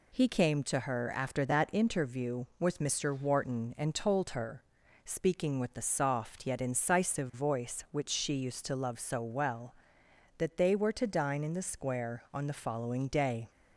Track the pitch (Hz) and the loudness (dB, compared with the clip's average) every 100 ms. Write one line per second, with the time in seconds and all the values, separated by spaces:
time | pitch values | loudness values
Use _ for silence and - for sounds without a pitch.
0 | _ - 254 - 165 147 135 139 135 123 | _ 2 2 6 4 4 0 -2 -2 -2
1 | 120 - 135 - 135 147 - 202 226 - | -2 -2 -2 0 2 2 2 2 2 2
2 | 135 127 123 123 120 _ 175 - 143 - | -2 -2 -4 -4 -6 _ 0 2 -2 0
3 | 151 139 143 143 127 120 117 123 151 - | 0 0 2 2 2 -2 -2 -2 -2 0
4 | 208 196 180 131 113 120 _ _ _ _ | 2 2 2 -4 -4 -8 _ _ _ _
5 | - - 185 175 156 135 123 - - - | -10 0 2 2 0 0 -2 -4 -4 2
6 | 139 120 110 - - 123 127 127 - 180 | 2 2 -2 -8 -4 -2 0 0 4 4
7 | 185 - 131 120 147 135 120 - - 143 | 4 -2 -4 -2 0 0 -2 -10 -6 -6
8 | - - - 139 127 - - 131 127 117 | -2 -2 0 -2 -2 -6 -4 -2 -2 -4
9 | - 127 117 123 143 117 120 - - _ | -4 -4 -2 -2 -2 -2 -10 -18 -20 _
10 | _ - _ - 165 - 180 202 214 - | _ -20 _ -4 -4 2 4 4 2 0
11 | 233 175 143 143 151 175 185 - 135 123 | -2 0 0 0 -2 -2 -4 -4 -2 -2
12 | 117 120 - 139 147 143 131 113 120 123 | -2 -6 -8 -6 -4 -4 -4 -4 -2 -2
13 | 135 147 135 117 117 _ _ | 0 2 2 0 -6 _ _